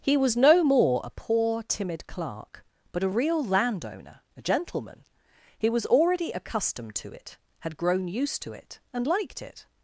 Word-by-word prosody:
“He 280 Hz, +1 st, +3 dB
was 265 Hz, -4 st, +2 dB
no 305 Hz, +8 st, +8 dB
more 265 Hz, -, +4 dB
a 120 Hz, -, -10 dB
poor 225 Hz, -, 0 dB
timid 185 Hz, -7 st, -4 dB
clerk, 140 Hz, -, -10 dB, 0.3 s
but 175 Hz, -, -3 dB
a 190 Hz, -, +2 dB
real 290 Hz, -, 0 dB
landowner, 200 Hz, -1 st, -2 dB, 0.2 s
a -, -, -15 dB
gentleman. 350 Hz, -, -3 dB, 0.5 s
He 225 Hz, -, +1 dB
was 235 Hz, 0 st, 0 dB
already 340 Hz, +5 st, +3 dB
accustomed 120 Hz, -, -4 dB
to -, -, -5 dB
it, -, -, -15 dB, 0.2 s
had 160 Hz, -1 st, -7 dB
grown 180 Hz, +2 st, 0 dB
used 255 Hz, +10 st, -2 dB
to -, -, -10 dB
it, -, -, -16 dB
and 245 Hz, 0 st, -2 dB
liked 380 Hz, +7 st, -2 dB
it. -, -, -14 dB
225 Hz, 170 wpm, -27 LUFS, 180-280 Hz, 0.5 s, no